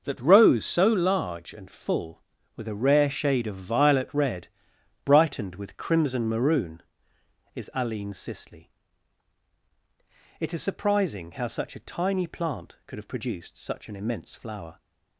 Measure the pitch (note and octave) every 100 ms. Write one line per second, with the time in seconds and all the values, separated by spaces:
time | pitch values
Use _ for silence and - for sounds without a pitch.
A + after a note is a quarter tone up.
0 | - C3+ B2+ G3+ G#3+ A#2 - - G3+ G#3+
1 | F3 F#3+ G2 E2+ D#2+ - F#2+ - - D#3
2 | E2 D#2+ _ _ _ - G#2+ G#2 C3 D3
3 | C#3+ - C#3+ C3+ A2 F#2+ F#2+ A#2 D3 C#3
4 | B2+ D3 C#3 F#2 - _ _ _ _ _
5 | - C#3+ D#3+ - G2 F2 G2+ - - E3
6 | D3 B2 A2 A2+ C3+ D#3+ E2+ D#2+ _ _
7 | _ _ _ _ _ C3 A2 C3+ A#2+ A2
8 | G2+ G2 - G#2 - D#2+ - _ _ _
9 | _ _ _ _ _ _ _ _ _ _
10 | _ _ _ _ E3 D#3+ - - G#3 G3+
11 | F#3+ G#2 E2+ G#2+ B2 - C3+ - - -
12 | F#3 F#3+ F3+ - E3 G#2+ F2 - - G#2+
13 | - B2 B2 F#2 - - - - - G2
14 | G#2+ G#2+ - - A2+ G#2+ E2 - _ _
15 | _